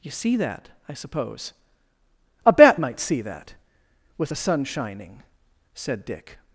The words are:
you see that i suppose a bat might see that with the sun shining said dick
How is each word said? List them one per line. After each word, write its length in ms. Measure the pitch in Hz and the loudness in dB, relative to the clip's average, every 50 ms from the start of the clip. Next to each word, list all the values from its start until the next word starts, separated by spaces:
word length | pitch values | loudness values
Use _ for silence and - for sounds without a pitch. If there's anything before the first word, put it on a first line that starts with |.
you 100 | - 147 | -14 -14
see 240 | - - - 233 247 | -12 -4 -2 -2 0
that 320 | 226 180 117 87 - - - - _ _ - | 0 -2 -4 -6 -10 -14 -20 -20 _ _ -16
i 40 | 143 | -14
suppose 580 | - - - - 156 120 110 110 - - - - _ _ _ _ _ _ _ _ _ _ _ _ _ _ _ _ _ _ | -14 -14 -8 -6 -6 -6 -6 -10 -14 -14 -16 -16 _ _ _ _ _ _ _ _ _ _ _ _ _ _ _ _ _ _
a 100 | 233 175 | 4 10
bat 280 | - 294 277 202 165 | 10 10 10 10 4
might 220 | 151 127 113 - | -4 -6 -4 -8
see 200 | - - 165 123 | -4 -4 -4 -4
that 340 | 104 104 87 73 - - - - _ _ _ _ _ _ _ _ _ _ _ | -4 -8 -12 -14 -16 -20 -20 -20 _ _ _ _ _ _ _ _ _ _ _
with 140 | - 160 - | -6 -6 -6
the 80 | 156 | -4
sun 300 | - - 196 170 147 135 | -4 -2 -2 0 0 -2
shining 560 | - - 160 120 104 98 101 98 85 101 117 - _ _ _ _ _ _ _ _ _ _ | -4 -6 -6 -6 -6 -8 -12 -16 -18 -20 -20 -20 _ _ _ _ _ _ _ _ _ _
said 300 | - - - 127 101 - | -10 -6 -6 -6 -6 -6
dick 340 | - 101 80 - - - - _ _ | -10 -10 -10 -12 -20 -20 -20 _ _